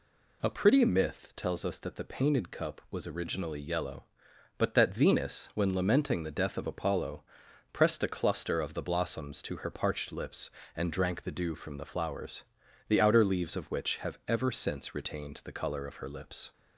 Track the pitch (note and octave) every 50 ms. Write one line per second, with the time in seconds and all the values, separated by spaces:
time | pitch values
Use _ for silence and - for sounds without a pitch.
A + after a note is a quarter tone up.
0 | _ _ _ _ _ _ _ _ - A2 - - - G3+ B3 C#4 B3 G#2+ F2+ F#2+
1 | F2 D2+ - - - - _ - - F#2 F2+ F2 - F#2 - - - F#2 - -
2 | - - - - C3 D3 D3 B2+ F#2 - - - E2 D2+ D2+ - - - - F2+
3 | - F2 D2 E2+ E2+ E2 - F#2+ F#2 D#2+ D2+ D2 D2 D2 E2 E2 D2 C2+ D2 C#2+
4 | - _ _ _ _ - - - - _ _ _ A2+ - _ A#2+ A#2 - F#2+ G#2
5 | C3+ F#3 F3 E2+ C#2 C#2+ - - - - - G#2+ G2+ G2 F#2 F#2 F#2 G2 A#2 D3
6 | D3 - A#2 E2+ D#2+ D#2+ D2 - F#2 G2 - - D#2+ E2 - - - G2 G2+ F2+
7 | D2+ C#2 D2+ - _ _ - - - - - - _ _ - - D#3 - - -
8 | - - - - - G#2 G2+ - - - E2+ E2 D#2 D2+ D#2 E2 D#2 F2 E2+ F2
9 | F2+ - - - D2 C#2+ C#2+ - - - - - - F2 - - - G2 F#2+ -
10 | - - D#2+ D#2+ D2+ D2 - - - - _ - - - _ D#2+ E2+ F2 D#2+ F#2+
11 | F#2 F2+ F2+ - - F2+ D#2 E2+ F2 E2+ D#2 - - - D2 C#2 C#2 - - F2+
12 | E2 D#2+ C#2+ - - - - - - _ _ _ _ _ _ _ _ _ A2 F#2
13 | G#2 G#2+ A2 A#2 G#2+ G2 F#2+ F2+ F2 D#2+ - F#2 D#2+ - - - - - - -
14 | - F2+ D#2+ - _ - A2+ A2 B2+ C3 - - - F#2+ D2+ C#2 - - - D2+
15 | C#2+ - - D2 D2 D2 D2+ - - - D2 - - D#2 D2 C#2+ C#2 C#2 - -
16 | - C#2+ C#2+ C#2+ C#2 _ - - - - _ _ _ _ _